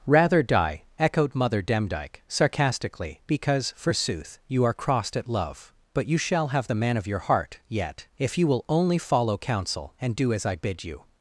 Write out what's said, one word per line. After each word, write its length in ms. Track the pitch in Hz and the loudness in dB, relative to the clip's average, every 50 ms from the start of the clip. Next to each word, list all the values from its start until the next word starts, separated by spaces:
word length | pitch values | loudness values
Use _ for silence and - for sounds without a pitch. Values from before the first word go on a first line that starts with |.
| - | 4
"Rather 340 | 135 143 156 170 170 180 165 | 6 6 6 6 6 4 2
die!" 420 | 131 - 131 98 82 78 76 - - _ _ | 4 4 2 2 2 2 -4 -8 -14 _ _
echoed 380 | - 156 156 - 165 151 135 - | 0 0 2 2 2 0 0 0
Mother 260 | 135 127 123 113 104 | -2 0 0 0 -2
Demdike, 600 | 90 - 117 107 107 92 90 76 76 73 - - _ | 0 0 0 0 0 -2 -4 -6 -8 -12 -16 -20 _
sarcastically, 920 | _ - - 156 139 - - 143 131 117 - - - - - 90 78 76 _ _ | _ 2 2 2 2 4 2 0 0 0 -2 -6 -8 -6 -8 -10 -10 -10 _ _
"because, 460 | - 156 139 - 147 143 135 120 - - | -4 -4 -2 0 0 0 0 -2 -4 -8
forsooth, 600 | - - 165 - - - - 101 80 76 - - - _ | -4 -2 -2 0 0 -2 -2 -4 -6 -6 -12 -16 -20 _
you 160 | - 131 127 123 | -2 0 2 2
are 100 | 117 - | 2 0
crossed 420 | - - - 135 120 101 - - | -2 -2 0 0 0 -2 -2 -6
at 140 | 127 - 117 | -6 -4 -2
love. 440 | 117 104 87 73 67 - - - _ _ _ _ _ | -2 -2 -2 -4 -8 -14 -20 -20 _ _ _ _ _
But 140 | 143 110 | -4 0
you 100 | 131 160 | 0 0
shall 300 | 160 - - 185 165 156 | 0 0 0 0 0 0
have 220 | 135 131 143 120 | 0 -2 -2 -2
the 80 | - 120 | 0 -2
man 220 | 107 117 120 120 | 0 0 0 0
of 100 | 110 92 | -2 -2
your 120 | 101 101 92 | -2 -4 -4
heart 400 | - - 139 98 - - - - _ | 2 2 2 2 2 -4 -12 -20 _
yet, 400 | _ 107 104 87 76 - - - _ _ | _ -4 -4 -4 -4 -8 -12 -20 _ _
if 220 | - 139 120 - 175 | -4 -4 -2 0 2
you 80 | 175 | 2
will 180 | 151 135 117 - - | 2 2 0 0 0
only 280 | 151 165 180 180 175 | 2 2 2 2 2
follow 400 | 165 - - 147 123 120 110 104 | 0 0 2 2 2 2 2 0
counsel, 580 | 95 - - 120 101 92 - - 90 71 - _ _ | -2 -2 -2 -2 -2 -2 -4 -6 -8 -8 -12 _ _
and 160 | 135 123 110 | -4 -4 0
do 180 | 101 135 120 113 | 2 2 2 2
as 120 | 101 - | 0 0
I 100 | 104 92 | -2 -2
bid 280 | 82 - 104 92 - - | -2 -4 -6 -6 -6 -8
you. 200 | 87 73 69 - _ _ _ | -10 -10 -12 -14 _ _ _